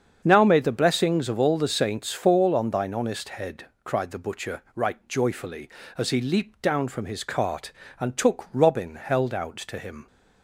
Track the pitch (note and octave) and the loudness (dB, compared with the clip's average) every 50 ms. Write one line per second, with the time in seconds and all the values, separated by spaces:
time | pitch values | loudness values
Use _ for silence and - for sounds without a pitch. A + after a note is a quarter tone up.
0 | _ _ _ _ _ E3 F#3 G#3 G#3+ G#3 F3 D3+ B2+ C#3+ A#2+ G#2 D3+ E3+ - - | _ _ _ _ _ 6 6 8 8 8 6 6 4 2 0 4 2 2 4 2
1 | F#3 E3 E3+ E3 C3 A#2+ A2+ G#2+ C3 D3 D#3+ D#3+ D3+ C3+ - - C3 G#2+ G#2 A2 | 0 2 2 0 0 -2 0 2 2 2 2 2 0 -2 0 0 0 0 0 -4
2 | - - - - - F#3 F3 F#3 F#3 F#3 E3 A#2+ A2+ A2+ G#2 G2 G2 G2 G2+ A2+ | -6 -10 -10 2 4 4 6 6 4 4 2 2 0 0 0 0 -2 -2 -4 -4
3 | A#2 A2+ G#2 - - - - - G2 F2+ D2 - - _ _ _ _ - - G#2 | -4 -4 -4 -6 -10 -12 -10 -10 -10 -10 -10 -14 -20 _ _ _ _ -4 -2 -2
4 | F#2 F2+ G2+ G2 F2+ G#2 G2 - - - E2+ - _ _ _ A#2 A#2 G#2+ - _ | -2 -4 -10 -8 -8 -8 -8 -6 -8 -10 -10 -10 _ _ _ -2 -2 -2 -2 _
5 | _ _ - C3+ B2 B2 G#2+ - - F#2 D#2+ D#2 D2+ - - - - - - - | _ _ -2 0 0 0 0 -4 -10 -12 -12 -12 -14 -16 -18 -20 -20 -14 -6 -4
6 | A#2 - C#3+ B2 A#2+ C3+ E3 G#3+ G#3 - _ _ - F3 D3+ C#3+ C#3 B2 - B2 | -2 0 0 0 0 2 0 0 0 -2 _ _ -2 0 0 0 -2 -2 -4 -8
7 | G#2+ - G#2+ F#2+ - - - - A2 F2+ D#2 D2+ - - _ - - - - - | -8 -6 -8 -8 -8 -4 -2 0 0 0 -2 -6 -10 -16 _ -20 -20 -20 -8 -6
8 | C3 B2 B2+ - - B3 - - - - - B2+ D#3 D#3+ D3+ A#2 F#2 E2 D#2 D#2 | -6 -4 -4 2 2 2 2 0 -14 -8 2 4 4 4 4 2 -6 -8 -12 -16
9 | - - C3+ C3 C3 B2 A#2 G2 E2+ D#2+ D#2+ - - - - F#2 - F#2 D#2+ D2+ | -4 0 0 0 0 0 -2 -6 -6 -6 -8 -14 -14 -12 -12 -12 -12 -12 -14 -14
10 | D2 _ _ _ _ _ _ _ | -18 _ _ _ _ _ _ _